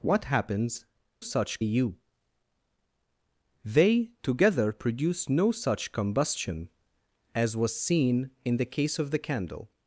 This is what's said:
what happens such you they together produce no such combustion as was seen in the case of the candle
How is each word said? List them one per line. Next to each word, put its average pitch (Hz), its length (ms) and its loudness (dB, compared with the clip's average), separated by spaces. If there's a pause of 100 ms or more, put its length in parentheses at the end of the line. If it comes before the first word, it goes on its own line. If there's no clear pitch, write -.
what - 240 0
happens 117 600 -2 (360)
such - 400 -4
you 110 360 0 (1700)
they 196 460 4 (120)
together 127 500 2
produce 131 580 -2
no 180 220 2
such - 400 -4
combustion 101 800 -2 (680)
as 113 200 0
was 113 240 -2
seen 131 500 2 (140)
in 120 140 0
the 123 80 0
case 147 320 -2
of 143 120 -2
the 147 80 0
candle 95 520 -6 (160)